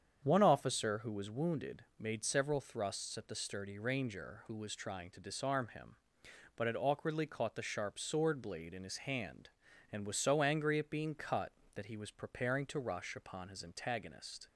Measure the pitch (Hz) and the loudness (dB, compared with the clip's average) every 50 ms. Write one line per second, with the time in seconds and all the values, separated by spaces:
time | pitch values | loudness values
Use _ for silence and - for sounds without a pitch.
0 | _ _ _ _ - 135 165 196 214 180 143 139 - 131 - - - 110 104 104 | _ _ _ _ 4 6 8 10 12 10 10 8 6 0 0 2 2 2 2 2
1 | 110 120 107 101 98 104 107 131 156 175 165 131 131 - - - - _ _ - | -2 -4 -4 -2 -4 -4 -2 0 0 0 0 0 -2 -6 -8 -10 -16 _ _ -6
2 | - 110 110 110 - - - 143 135 147 147 135 - - - 117 101 98 - - | -2 -2 -2 0 -2 2 2 2 2 4 0 0 0 -4 -2 0 0 0 0 -2
3 | - - - 113 - - 113 - - - - 101 101 98 101 101 107 123 131 135 | -6 -6 -6 -8 -8 -8 -6 -6 -4 -4 -4 -4 -4 -6 -6 -2 0 0 2 2
4 | 135 117 101 90 73 - - 113 - - 113 107 107 104 - - - 113 98 92 | 0 0 -2 -6 -8 -10 -12 -12 -10 -10 -6 -6 -6 -6 -6 -6 -6 -6 -6 -6
5 | 87 - - - 92 101 - - - 135 139 135 123 110 - - 64 110 113 _ | -8 -10 -14 -12 -10 -6 -4 -2 0 2 2 2 0 -2 -6 -12 -12 -14 -18 _
6 | _ _ _ _ - - - - - - _ - 117 117 113 101 - 139 147 - | _ _ _ _ -20 -20 -18 -18 -20 -18 _ 0 2 2 2 4 4 2 2 2
7 | - 160 156 156 156 143 - - 120 107 _ - 107 - - 117 104 101 - - | 0 -2 0 0 -2 -2 0 0 0 0 _ -4 -4 -2 -2 -2 -2 -2 -4 -6
8 | - - - 151 156 160 156 135 110 107 92 80 82 85 87 92 95 92 - - | -4 0 2 2 4 4 2 0 -2 -6 -6 -6 -6 -8 -8 -8 -8 -8 -8 -6
9 | - 139 135 123 104 78 64 - - - _ _ _ - - - - - - 107 | -4 -2 -2 -2 -2 -4 -8 -12 -18 -20 _ _ _ -20 -20 -20 -14 -8 -6 -6
10 | 101 104 101 - - 139 139 156 143 143 151 156 147 151 151 151 151 - - 151 | -4 -2 -2 2 4 4 6 6 6 4 4 4 2 2 2 2 0 -2 -2 -2
11 | 156 156 147 - - - - 104 92 - _ _ - - _ - 101 104 113 104 | -2 -2 -4 -6 -4 -2 0 0 0 -4 _ _ -20 -12 _ -10 -8 -8 -8 -8
12 | 107 101 - - - - - - 127 123 131 139 143 - - 151 127 110 90 90 | -8 -10 -8 -10 -12 -10 -4 -2 0 2 2 0 -2 -2 -4 -2 -2 -2 -2 -2
13 | - - - - _ - - 92 90 98 95 85 82 85 - - - 123 123 113 | -6 -8 -10 -10 _ -10 -10 -10 -10 -10 -10 -12 -12 -12 -12 -6 -2 -2 -2 -2
14 | 87 92 - - - - - - - - _ | -2 -6 -14 -12 -12 -12 -12 -14 -16 -18 _